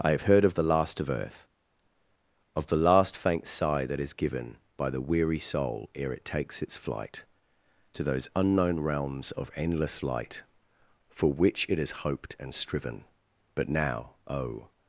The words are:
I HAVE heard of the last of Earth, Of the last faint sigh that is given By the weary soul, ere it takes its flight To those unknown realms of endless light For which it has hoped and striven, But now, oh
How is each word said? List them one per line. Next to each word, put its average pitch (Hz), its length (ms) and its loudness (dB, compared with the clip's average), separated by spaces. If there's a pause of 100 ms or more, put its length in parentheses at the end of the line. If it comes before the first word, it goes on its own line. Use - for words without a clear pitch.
I 78 80 4
HAVE 76 120 2
heard 101 220 8
of 90 100 4
the 82 80 2
last 80 360 2
of 69 120 -2
Earth, 53 340 -6 (1080)
Of 78 120 -4
the 85 80 2
last 90 400 6
faint 85 300 -2
sigh 73 400 0
that 69 140 -4
is 71 140 -4
given 62 420 -4 (200)
By 69 140 -2
the 65 120 -4
weary 80 360 0
soul, 62 560 -4
ere 69 180 -4
it - 140 -10
takes - 380 -4
its - 120 -4
flight - 480 -8 (680)
To - 100 -6
those 67 300 -2
unknown 95 460 2
realms 71 520 -4
of - 240 -8
endless 78 460 -2
light 62 420 -6 (680)
For 80 200 2
which 78 380 2
it 87 120 0
has - 260 -4
hoped 71 340 -4
and 65 140 -10
striven, 62 520 -4 (500)
But 73 160 -2
now, 67 420 0 (160)
oh 58 400 -6 (220)